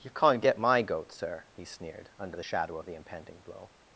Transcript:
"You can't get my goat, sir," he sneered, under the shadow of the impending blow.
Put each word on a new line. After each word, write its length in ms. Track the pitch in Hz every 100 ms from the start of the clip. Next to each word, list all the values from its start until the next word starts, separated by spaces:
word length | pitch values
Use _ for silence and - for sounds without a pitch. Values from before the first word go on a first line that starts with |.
"You 60 | 131
can't 320 | - 156 123
get 160 | 135 104
my 240 | 117 123
goat, 300 | 101 82 76
sir," 340 | - 82 82 -
he 100 | -
sneered, 460 | 87 - 82 78 85 -
under 180 | 95
the 80 | 85
shadow 360 | 85 92 85 80
of 100 |
the 80 | 92
impending 480 | 80 - 85 80 85
blow. 300 | - 95 95 _ _